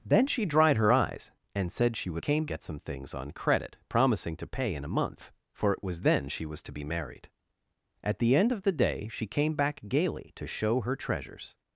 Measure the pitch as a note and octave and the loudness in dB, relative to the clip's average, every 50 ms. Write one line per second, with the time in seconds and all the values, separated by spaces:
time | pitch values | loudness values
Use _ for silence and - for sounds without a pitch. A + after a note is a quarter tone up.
0 | _ G2+ C3+ F#3+ C4 C#4 - - G#3+ D#3+ C#3 D3+ D#3 D#3 C#3 A2 A2 G#2 A#2+ C3 | _ 4 4 4 4 4 0 -2 -2 2 4 4 6 6 6 4 6 6 6 6
1 | G2 - - - - - _ _ _ _ _ G2+ F#2 F2 - - A#2+ A#2+ A#2 - | 4 0 -2 -10 -12 -16 _ _ _ _ _ -2 -2 0 2 2 2 2 2 0
2 | - F#2 D#2 E2 - - D3 D#3 D#3 D3 D#2+ - - - D#2+ C#2+ _ - C#2+ C2+ | -4 -4 -4 -2 -2 0 0 0 0 -2 -4 -6 -4 -6 -6 -6 _ -6 -6 -6
3 | C2+ - - C#2 C2 C#2+ - - - C#3+ C3+ E2+ B1+ - - _ _ _ - A#2 | -6 -6 -6 -6 -6 -8 -8 -4 0 2 2 2 0 -4 -12 _ _ _ 2 4
4 | C3 C3 A2+ - - E2+ D#2+ - D2 - - - C3 G#2+ E2 C#2+ C#2 D#2 F#2+ C#3+ | 4 4 4 2 0 -4 -4 -6 -6 -8 -4 -4 -2 -2 -2 -4 -4 -2 -2 -2
5 | C#3+ - - - - - _ _ _ _ _ - - G#2 G2 - - F#2+ F2 E2 | -2 -2 -6 -12 -20 -20 _ _ _ _ _ 0 0 0 0 0 -2 -4 -4 0
6 | F#2+ C#3+ D#3+ G2+ C#2 C2+ - - E2 D2+ D2+ D#2 - - C#2 D2 C#2+ D2+ E2 E2+ | 2 2 2 2 0 -4 -6 -6 -6 -6 -6 -8 -8 -8 -8 -8 -6 -4 -4 -4
7 | D2+ C2 - - - - _ _ _ _ _ _ _ _ _ _ _ _ _ _ | -4 -6 -10 -16 -20 -20 _ _ _ _ _ _ _ _ _ _ _ _ _ _
8 | - G#2 G#2 _ A#2+ A#2 B2+ D3+ G3+ A#3+ B3 G3+ - G3+ F3 C#3 A2+ D#2+ C#2 C#2+ | -4 -4 0 _ 4 4 6 4 4 2 0 0 0 -2 2 2 2 2 2 -2
9 | F#2 A2 - - A2+ G2+ - D3 D3 D#3 D#3 D3 C#3+ D3 D3 - - G2+ A#2 D3 | -6 -8 -6 -6 -8 -4 -2 0 0 0 0 0 -2 -2 -2 -6 -6 -2 0 0
10 | F3+ D#3+ E2+ C#2+ - - _ - D2 - - - A2 G#2+ A#2 B2+ G2+ A#2+ C3+ - | 0 0 -4 -6 -10 -14 _ -10 -8 -8 -4 -2 0 2 2 0 0 -2 -4 -4
11 | - - G#2 D2 C2 - G1+ G1+ - - - _ _ _ _ | -2 -4 -4 -4 -4 -10 -14 -14 -16 -18 -18 _ _ _ _